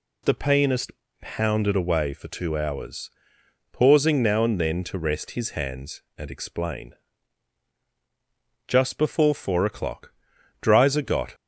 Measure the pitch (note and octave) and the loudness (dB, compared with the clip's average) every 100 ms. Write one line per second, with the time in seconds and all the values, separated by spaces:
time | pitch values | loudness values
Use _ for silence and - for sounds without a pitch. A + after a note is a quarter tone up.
0 | _ _ C#3 C3 C#3+ C#3+ C#3+ B2+ - - | _ _ -2 0 0 2 2 0 -4 -16
1 | _ _ - - A2 A2 G2+ G2 F2 E2 | _ _ -14 -2 0 2 2 0 2 0
2 | D2 C#2+ - - E2+ D#2 D2+ C#2 B1 - | 0 -6 -12 -6 -4 -2 -2 -4 -8 -12
3 | - _ _ _ _ _ _ - B2+ D3 | -16 _ _ _ _ _ _ 2 6 6
4 | D3+ D3 A2+ G#2+ A#2 G2 D#2+ E2+ F2+ F#2 | 4 2 2 2 0 2 0 0 -4 -4
5 | D#2 D2+ - - - - C2+ C2 C#2 - | -2 -4 -6 -8 -6 -6 -6 -8 -12 -16
6 | _ - D2 D2 - - E2+ A#1+ A#1 - | _ -12 -12 -10 -10 -6 -6 -6 -12 -20
7 | _ _ _ _ _ _ _ _ _ _ | _ _ _ _ _ _ _ _ _ _
8 | _ _ _ _ _ _ - B2+ C3 - | _ _ _ _ _ _ 0 0 0 -2
9 | D3+ - D3+ D3 - F2 G#2 - B1+ A1+ | -4 2 0 0 -2 0 0 -2 -8 -8
10 | - _ _ _ _ _ A2 G#2+ C#3 C#3+ | -18 _ _ _ _ _ 4 6 6 0
11 | A#2 D2+ A#1+ - | -2 -4 -4 -12